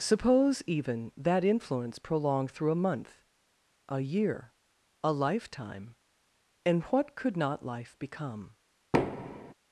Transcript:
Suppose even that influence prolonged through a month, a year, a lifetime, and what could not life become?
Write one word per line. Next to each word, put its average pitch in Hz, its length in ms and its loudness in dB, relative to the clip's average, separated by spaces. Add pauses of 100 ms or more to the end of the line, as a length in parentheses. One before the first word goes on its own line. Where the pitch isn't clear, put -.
Suppose 254 640 4
even 127 500 -2
that 175 280 2
influence 139 560 0
prolonged 139 540 0
through 156 200 0
a 175 120 2
month, - 420 -4 (640)
a 135 100 -2
year, 147 540 -2 (500)
a 156 80 2
lifetime, 135 840 -4 (680)
and 170 180 4
what - 340 0
could 247 180 -2
not 147 300 -2
life 120 340 -8
become? 110 560 -10 (1160)